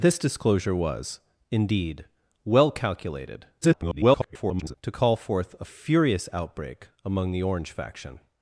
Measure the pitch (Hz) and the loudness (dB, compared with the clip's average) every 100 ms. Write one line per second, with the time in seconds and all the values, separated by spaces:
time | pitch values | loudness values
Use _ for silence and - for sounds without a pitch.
0 | 170 170 143 - 117 98 101 90 82 58 | 4 4 -2 0 2 2 2 0 -2 -4
1 | 62 - _ _ _ 113 104 104 85 73 | -10 -14 _ _ _ -2 2 0 -2 -8
2 | - _ _ _ 107 120 147 - 107 90 | -16 _ _ _ 2 4 4 2 -6 -4
3 | 90 71 62 - - _ 165 - 85 - | -8 -8 -12 -16 -20 _ 2 2 -2 4
4 | 110 135 - - 101 90 80 - - - | 4 4 0 -4 -2 -2 -4 -8 -10 0
5 | 120 113 - 95 90 - - - - 160 | 0 0 -2 -4 -4 -12 -16 -12 0 2
6 | 151 92 - 87 82 - 69 64 - _ | 2 0 -2 -8 -8 -10 -12 -14 -20 _
7 | 98 95 92 90 95 92 78 - 58 - | -4 -2 0 -2 -2 -2 -6 -10 -10 -12
8 | - 62 _ _ | -16 -18 _ _